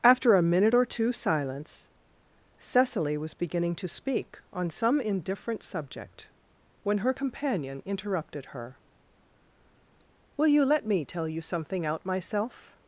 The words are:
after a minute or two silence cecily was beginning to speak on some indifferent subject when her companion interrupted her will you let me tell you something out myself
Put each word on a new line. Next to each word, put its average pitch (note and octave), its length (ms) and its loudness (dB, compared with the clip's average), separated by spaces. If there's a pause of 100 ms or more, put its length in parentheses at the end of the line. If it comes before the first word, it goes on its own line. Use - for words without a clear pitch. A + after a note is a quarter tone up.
after B3 300 6
a F#3 80 8
minute F3+ 320 4
or B3 120 4
two A#3 260 -2
silence D3 760 -4 (680)
cecily F3 600 0
was D#3 180 -6
beginning E3+ 400 -2
to F#3 120 -8
speak - 520 -4 (120)
on F3+ 180 -4
some A#3+ 300 0
indifferent G3+ 640 -4
subject - 680 -10 (540)
when G#3 160 0
her B3 140 0
companion G#3+ 760 -4
interrupted F#3 640 -4
her B2+ 320 -10 (1600)
will D4+ 100 4
you D4 180 6
let C#4 200 2
me G3 180 2
tell D#3+ 240 -4
you D#3+ 140 -4
something E3+ 440 -4
out D#3 200 -4
myself F#3+ 720 -4 (100)